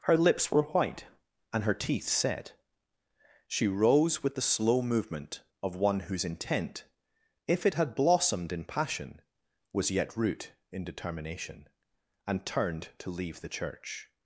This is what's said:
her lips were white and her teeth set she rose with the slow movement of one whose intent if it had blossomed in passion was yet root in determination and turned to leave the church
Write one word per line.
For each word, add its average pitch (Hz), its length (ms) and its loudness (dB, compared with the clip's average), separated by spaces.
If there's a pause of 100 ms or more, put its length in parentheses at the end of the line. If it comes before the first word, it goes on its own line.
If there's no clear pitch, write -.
her 165 120 6
lips 170 340 4
were 147 120 6
white 135 420 -2 (480)
and 110 100 0
her 107 100 4
teeth - 340 -2
set - 460 -2 (960)
she - 200 0
rose 120 560 4
with 139 120 0
the 131 60 -4
slow 117 400 2
movement 104 640 -2 (180)
of 92 140 -4
one 98 260 2
whose 92 240 -4
intent 85 600 -4 (640)
if 170 180 0
it 196 100 4
had 147 200 0
blossomed 135 560 2
in 85 120 -4
passion - 580 -6 (520)
was 98 180 0
yet 92 260 0
root 110 360 -2 (180)
in 95 120 -8
determination 82 840 -8 (580)
and 98 200 -4
turned 85 440 -4 (100)
to - 100 -8
leave 87 320 -6
the 80 80 -10
church - 600 -10 (140)